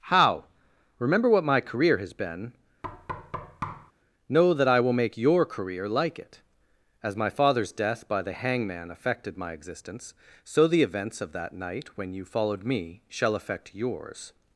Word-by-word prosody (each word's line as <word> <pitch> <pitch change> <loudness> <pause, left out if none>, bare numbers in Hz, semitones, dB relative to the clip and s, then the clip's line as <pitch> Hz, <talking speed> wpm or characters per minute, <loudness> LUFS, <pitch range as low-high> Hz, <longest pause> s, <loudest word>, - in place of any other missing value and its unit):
"How? - - +6 0.5
Remember 185 - +3
what 210 -4 +6
my 140 -4 +4
career - - +3
has - - -9
been; 105 +9 -8 1.7
know 170 +6 +6
that 140 -4 +3
I 125 -1 +7
will 125 +1 +3
make 120 -2 0
your 155 +8 +5
career 95 -2 -7
like 140 +8 0
it. - - -17 0.6
As 105 -1 -4
my 110 -2 0
father's 130 -8 +2
death 115 +2 -3
by 100 -2 -1
the 100 - -6
hangman 100 -9 -3
affected 85 - -5
my 90 -2 -7
existence, 75 -2 -14 0.3
so 155 - +5
the 165 0 +4
events 105 +3 -2
of 90 - -7
that 85 -1 -8
night 90 -1 -9
when 95 -3 -8
you 95 0 -9
followed 105 0 -2
me 105 -5 -4
shall 105 - 0
affect - - -8
yours. - - -7
110 Hz, 160 wpm, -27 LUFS, 95-130 Hz, 1.7 s, I